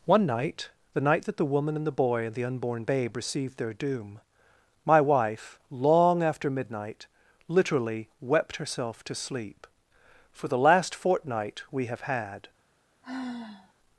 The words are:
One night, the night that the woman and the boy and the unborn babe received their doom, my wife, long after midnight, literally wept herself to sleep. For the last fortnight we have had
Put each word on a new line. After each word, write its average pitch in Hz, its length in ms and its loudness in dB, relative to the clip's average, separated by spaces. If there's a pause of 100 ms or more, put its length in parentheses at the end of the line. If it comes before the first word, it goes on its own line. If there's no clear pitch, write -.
One 202 200 6
night, 123 440 -4 (260)
the 147 60 0
night 147 240 2
that 208 120 -6
the - 80 2
woman 143 300 0
and 151 100 -4
the 151 60 -2
boy 120 340 2
and 113 80 -6
the 120 120 -4
unborn 120 400 -6
babe 123 300 -2
received 131 420 -6
their 113 160 -6
doom, 110 460 -6 (640)
my 156 160 8
wife, 127 680 2
long 170 540 4
after 156 260 -2
midnight, 110 580 -8 (420)
literally 123 580 0 (140)
wept 139 360 0
herself 127 460 -8
to 139 120 -10
sleep. - 520 -10 (640)
For - 160 -10
the 135 100 0
last 160 380 6
fortnight 127 760 -2
we 131 180 -4
have 120 140 -8
had 104 460 -6 (1500)